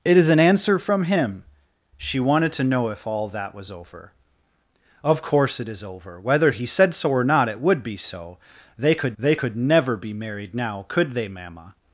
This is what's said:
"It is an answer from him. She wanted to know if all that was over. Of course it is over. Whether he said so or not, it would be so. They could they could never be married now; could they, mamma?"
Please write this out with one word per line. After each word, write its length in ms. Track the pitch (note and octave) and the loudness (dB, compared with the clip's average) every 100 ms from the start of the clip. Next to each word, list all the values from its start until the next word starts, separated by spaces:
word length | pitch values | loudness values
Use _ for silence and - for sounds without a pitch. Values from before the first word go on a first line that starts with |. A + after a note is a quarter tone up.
"It 140 | E3+ F3+ | 6 6
is 120 | D#3+ | 6
an 100 | D#3 | 6
answer 400 | E3 F#3+ G#3 F#3+ | 6 4 2 0
from 240 | - G3+ | 0 -2
him. 400 | F3 F#3+ A#2+ F#2+ - _ _ _ _ _ | 2 0 0 -4 -16 _ _ _ _ _
She 220 | - C3+ | -6 -2
wanted 320 | B2+ D3+ E3 | 2 2 0
to 100 | - | -2
know 260 | C3 B2+ A#2 | 0 0 -2
if 160 | G#2 | -6
all 220 | A2+ A2 G#2+ | -6 -6 -6
that 240 | G#2 G2 | -8 -10
was 160 | G2+ F#2+ | -12 -14
over. 440 | F2+ F2 E2+ F2 _ _ _ _ _ _ _ _ _ | -16 -16 -20 -20 _ _ _ _ _ _ _ _ _
Of 180 | C#3+ D#3 | 0 0
course 380 | - C#3+ C3 - | 2 2 2 -2
it 100 | A2 | -8
is 140 | G#2 | -10
over. 360 | G#2 F#2 F2+ F2 | -12 -14 -16 -10
Whether 320 | G#2+ D3 D#3 | 0 4 2
he 140 | G2+ | 2
said 300 | A#2+ - F#3+ | -4 4 4
so 160 | D#3+ D3+ | 4 0
or 120 | C3 | 2
not, 260 | B2+ D3+ A#2 | 4 4 2
it 120 | G#2+ | 0
would 220 | D3+ F3 | 0 0
be 140 | A2+ G2+ | -2 -8
so. 400 | - F#2 E2+ F2+ _ - _ - | -8 -10 -14 -18 _ -20 _ -2
They 180 | C#3 | 0
could 220 | D#3+ B2 G#2+ | 0 -2 -2
they 180 | C3+ | -2
could 220 | D#3 B2 G#2+ | 0 -2 -2
never 400 | B2+ D#3+ C3 A2 | 2 2 2 -6
be 180 | A2 | -6
married 400 | G#2+ A2 G2+ G2+ | -10 -10 -10 -10
now; 320 | A#2 A#2 G2+ - | -8 -6 -8 -6
could 240 | F3 D#3+ | -4 -2
they, 160 | A#2+ G#2+ | -4 -8
mamma?" 460 | F#2 F2 E2+ E2+ _ _ | -10 -16 -18 -20 _ _